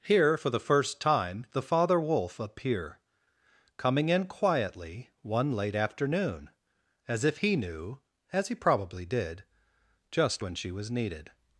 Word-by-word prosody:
Here 205 -7 +6
for 155 -2 -1
the 115 -3 -1
first 145 -1 +2
time 115 - +2
the 135 - -1
father 170 +6 +4
wolf 155 - -1
appear, 105 - -5 0.8
coming 135 +4 +2
in 180 +2 +3
quietly 115 - -1
one 115 +6 0
late 105 -1 -2
afternoon, 140 - -1 0.6
as 115 +1 -1
if 155 -1 +2
he 205 0 +3
knew, 85 - -6 0.3
as 195 +2 0
he 240 - -4
probably 100 - +1
did, 90 -2 -4 0.7
just - - +1
when 90 - -6
she 90 +1 -5
was 105 +5 -8
needed. 105 -11 -4
125 Hz, 145 wpm, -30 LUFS, 95-155 Hz, 0.8 s, Here